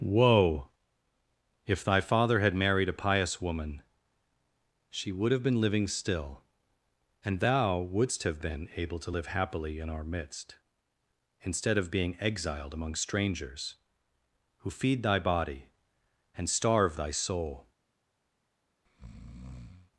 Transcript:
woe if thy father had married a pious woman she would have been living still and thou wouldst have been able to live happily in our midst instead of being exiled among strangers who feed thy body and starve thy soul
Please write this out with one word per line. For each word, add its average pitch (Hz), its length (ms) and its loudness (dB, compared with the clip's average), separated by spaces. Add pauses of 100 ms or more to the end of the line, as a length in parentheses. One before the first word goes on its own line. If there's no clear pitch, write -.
woe 98 680 6 (960)
if 101 160 0
thy 95 180 4
father 117 380 4
had 101 160 4
married 95 340 2
a 87 120 -8
pious 98 380 2
woman 78 440 -4 (1040)
she - 220 -8
would 101 200 0
have 127 120 2
been 123 180 4
living 104 260 4
still 73 540 -4 (840)
and 95 160 -2
thou 113 400 4
wouldst 95 440 0
have 80 180 -2
been 78 260 -4 (100)
able 85 200 -4
to 87 140 -6
live 85 160 -4
happily 80 540 -4
in 80 100 -6
our 78 160 -6
midst 80 500 -8 (840)
instead 101 360 0
of 90 140 -2
being 92 260 0
exiled 87 560 -4
among 80 220 -6
strangers 80 800 -4 (840)
who 98 100 -8
feed 127 340 -2
thy 101 160 4
body 80 460 -2 (720)
and 85 120 -4
starve 104 460 2
thy 76 160 -4
soul 78 540 -4 (2250)